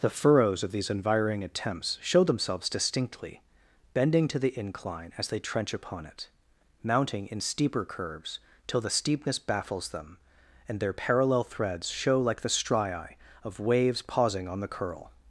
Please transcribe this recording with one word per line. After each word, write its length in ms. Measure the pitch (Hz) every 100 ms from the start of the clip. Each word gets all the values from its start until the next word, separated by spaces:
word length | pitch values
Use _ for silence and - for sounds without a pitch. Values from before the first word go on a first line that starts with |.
The 80 | 117
furrows 540 | - 147 147 110 92
of 80 | 98
these 180 | 104 95
environing 540 | 101 101 110 107 104
attempts 560 | 92 - - 87 - -
show 220 | - 175
themselves 480 | 175 117 - 92 -
distinctly, 720 | 101 - 135 127 - - - _ _ _ _ _
bending 340 | 127 139 165 156
to 100 | 139
the 180 | 131 127
incline 560 | 101 - 98 82 85
as 120 | - 104
they 120 | 107
trench 360 | - 113 104
upon 320 | 107 - 87 76
it; 200 | - - _ _ _ _ _
mounting 460 | 113 120 139 104 98
in 120 | 107
steeper 460 | - - 147 123
curves, 540 | 92 - 87 78 - - _ -
till 160 | - 127
the 80 | 110
steepness 480 | - - 147 143 131
baffles 520 | - 104 - 95 -
them, 280 | 82 78 90 _ _ - - -
and 120 | 104
their 140 | 101
parallel 500 | 92 - 123 135 127
threads 440 | - - 104 87 -
show 320 | - 139 131
like 220 | 120 110
the 80 | 117
striae 680 | - - 113 101 87 80 - - -
of 160 | 110 95
waves 420 | 107 123 127 117
pausing 460 | - - 117 98 90
on 120 | 95
the 80 | 101
curl. 440 | - 95 82 - - -